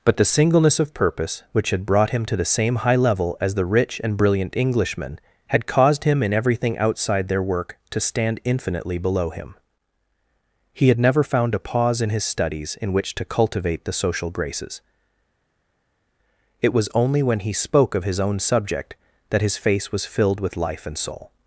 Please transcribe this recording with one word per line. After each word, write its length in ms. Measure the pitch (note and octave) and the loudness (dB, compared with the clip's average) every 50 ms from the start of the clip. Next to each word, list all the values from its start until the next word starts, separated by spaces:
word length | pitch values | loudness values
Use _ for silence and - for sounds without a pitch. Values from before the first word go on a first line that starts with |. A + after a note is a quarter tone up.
| _ | _
But 140 | A#2 A2 | 2 4
the 80 | - G#2 | 4 2
singleness 540 | - - D3 D3+ E3 E3 E3+ D#3+ D#3 - - | 2 4 2 4 4 6 6 6 4 4 2
of 160 | D#3 C#3+ _ | -2 -2 _
purpose 480 | - G2+ E2+ - - D#2+ E2 - - - _ | 0 0 0 0 -2 -6 -6 -6 -12 -14 _
which 180 | - A2+ G2+ - | -2 -2 0 0
had 160 | G#2+ F#2 F#2+ | -2 -2 0
brought 240 | G2+ F#2+ G2+ G#2+ - | 2 2 4 4 2
him 160 | - A#2+ A2+ | 0 -4 -2
to 120 | - A#2 | -2 -2
the 80 | F2+ F2 | -2 0
same 320 | - - - A2 A2+ B2 | -2 0 0 0 0 0
high 180 | A2 - B2 B2+ | 0 2 2 2
level 420 | B2+ B2+ A#2+ G#2 F#2 F2 E2+ - - | 4 4 2 2 0 0 -2 -2 -2
as 140 | G2+ F#2+ G2 | -2 -2 0
the 120 | G#2 F#2 | 0 0
rich 360 | F2 G#2 A#2 C3 - - - - | 2 4 2 2 2 -4 -6 -4
and 140 | A2+ G#2 | -4 2
brilliant 400 | G2+ G#2 G2+ G2+ F#2+ F#2 F#2 - | 2 4 4 4 2 -2 -2 -2
Englishman, 640 | - B2+ C3 A#2+ A#2 F#2+ - - - D2 C2 D2+ - _ _ _ _ _ | -2 0 2 2 0 0 0 -4 -8 -8 -8 -10 -14 _ _ _ _ _
had 200 | - - C3 - | -2 -2 -2 -2
caused 380 | - - C3+ C3 C#3+ D3+ - - | 0 2 4 4 4 4 2 0
him 180 | D#3 D3 C#3+ A#2+ | 0 2 2 2
in 100 | G2 G2+ | 2 0
everything 440 | A2 A#2 B2+ A#2 - - A#2 A2+ | 2 2 2 0 0 -2 -4 -2
outside 500 | - G#2+ A2+ - - - - G#2 G2 F#2+ | 0 0 0 0 -2 -2 -2 0 -2 0
their 160 | F#2 F#2+ F#2+ F#2+ | 0 0 -2 0
work 340 | F#2+ F#2 F2 F2 - - _ _ _ | 0 -2 -2 -4 -8 -14 _ _ _
to 80 | - G#2+ | -6 -4
stand 400 | - - _ A#2+ A2+ A2+ A2+ - _ | -4 -2 _ -2 -2 -2 -2 -2 _
infinitely 540 | B2 B2 C3 - - F2 F2 - F#2 F2+ | -2 -2 -2 -2 -4 -4 -4 -4 -4 -4
below 320 | F2 F2+ F#2 F#2+ F#2+ F2 E2 | -2 -2 0 0 0 -2 -2
him. 260 | - F2+ - - - _ _ _ _ _ _ _ _ _ _ _ _ _ _ _ _ _ _ _ _ _ _ _ _ | -6 -8 -12 -12 -18 _ _ _ _ _ _ _ _ _ _ _ _ _ _ _ _ _ _ _ _ _ _ _ _
He 140 | - C#3+ | 2 4
had 100 | B2+ B2 | 4 4
never 260 | A#2 A#2+ B2+ C3 D3+ C#3 | 4 4 4 4 2 0
found 300 | - - B2+ A#2+ A#2 A2+ | 2 0 0 0 0 -2
a 60 | G2 | -4
pause 420 | _ - - A#2+ A#2+ A#2+ A#2+ A#2 | _ -4 -2 0 0 0 0 0
in 80 | A#2 G#2+ | -2 -2
his 140 | A2+ G#2+ - | -2 -4 -4
studies 540 | - - - F2+ E2 - D#2 D2 - - - | -6 -4 -2 -2 -2 -2 -6 -8 -10 -10 -6
in 120 | - G2 F#2 | -4 0 0
which 200 | F#2+ - - - | 0 -2 -2 -8
to 100 | - F#2 | -8 -8
cultivate 580 | _ - - A2+ A2 - G2+ F2+ F2 E2 - _ | _ 0 0 0 0 0 -4 -2 -2 -4 -4 _
the 100 | - F2+ | -8 -4
social 380 | - - F2+ E2+ - - E2+ | -2 -2 -2 -2 -2 -6 -6
graces. 500 | F2 F2+ D#2+ C#2+ - - - - - - _ _ _ _ _ _ _ _ _ _ _ _ _ _ _ _ _ _ _ _ _ _ _ _ _ _ _ _ _ _ _ _ _ _ _ _ | -4 -4 -6 -4 -6 -10 -10 -10 -14 -18 _ _ _ _ _ _ _ _ _ _ _ _ _ _ _ _ _ _ _ _ _ _ _ _ _ _ _ _ _ _ _ _ _ _ _ _
It 120 | - A#2 G#2 | 0 2 2
was 160 | A#2 G#2 - - | 2 -2 0 0
only 260 | A2+ A#2+ C3 C#3+ D3 | 0 0 2 2 0
when 200 | C#3 B2 A2+ G#2 | 2 2 0 0
he 120 | G2 A2 G2 | -2 -4 -4
spoke 400 | - - - - C#3+ C3 - - | -4 -6 2 4 4 4 4 0
of 120 | G2 F2 | -4 -2
his 140 | G2+ F2+ G2 | -2 -2 -2
own 200 | F#2+ G2+ G2+ G2 | -2 -2 -2 -2
subject 560 | - - B2 A#2 G#2 F#2+ E2 C#2+ - _ - _ _ _ _ _ _ _ | -2 0 0 0 0 -2 -6 -6 -6 _ -18 _ _ _ _ _ _ _
that 120 | - G#2 | -2 0
his 160 | G#2 G#2 - | 0 0 -2
face 340 | - - A2 G2+ G2+ - - | 0 0 0 0 0 -2 -4
was 140 | - G2 - | -6 -6 -6
filled 340 | - - - G#2+ G2 G2+ G#2 | -4 0 0 2 2 2 0
with 180 | G2 F2+ - | -4 -6 -4
life 300 | F2 E2 E2 D#2+ - - | -4 -4 -4 -6 -8 -10
and 100 | D#2+ D#2+ | -12 -10
soul. 340 | - - - D2+ - - - _ _ _ | -8 -10 -10 -10 -12 -16 -20 _ _ _